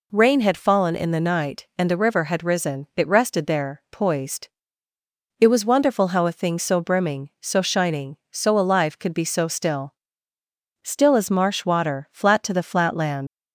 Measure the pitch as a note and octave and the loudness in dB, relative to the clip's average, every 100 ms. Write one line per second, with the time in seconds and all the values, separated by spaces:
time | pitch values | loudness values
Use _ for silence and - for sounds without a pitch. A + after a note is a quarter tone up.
0 | _ G#3 A#3 C#4 G#3 E3+ - G3+ F3 E3+ | _ 2 4 4 2 2 2 2 2 -2
1 | E3 E3 E3+ F3 C#3+ - - - F3 F3 | -2 0 0 0 -4 -8 -14 -4 -2 2
2 | A3 A3+ D#3 E3+ E3+ F3 D3+ C3+ C#3+ - | 2 0 -2 -4 -2 -2 -2 -6 -8 -4
3 | D3+ G#3 B3 F3 D3+ D#3 C#3 C#3+ _ - | 2 2 2 -4 -2 -2 -4 -10 _ -2
4 | G3 C#3+ C3+ - - _ _ _ _ _ | 0 0 -4 -10 -12 _ _ _ _ _
5 | _ _ _ _ A3+ A#3+ G#3 B3 C#4 - | _ _ _ _ 4 4 2 2 2 0
6 | F#3+ F#3 E3+ - F3 E3+ - F3+ E3 F#3 | 0 2 0 -2 -4 -2 -2 -2 0 -2
7 | F3 C#3 C#3 _ - F#3+ F#3 G3 F3+ D3+ | 0 -4 -10 _ -4 -2 0 0 0 -2
8 | C3+ D#3 _ - G#3+ G#3+ F#3 F#3+ D#3 - | -8 -14 _ -4 0 2 2 2 0 -2
9 | F#3 E3 E3 - E3 - E3+ C#3+ C3+ _ | -6 -4 -4 -2 -2 -2 -4 -4 -8 _
10 | _ _ _ _ _ _ _ _ - - | _ _ _ _ _ _ _ _ -12 2
11 | C#4+ B3+ G3 F#3 F#3+ G3 F3+ E3+ D#3 C#3 | 4 4 2 0 0 -2 -2 0 -2 -6
12 | D3 - G3+ G#3+ - F3+ - F3+ E3+ D#3+ | -10 0 2 2 0 -4 -2 0 0 -2
13 | D#3 C#3+ C#3 _ _ | -4 -4 -8 _ _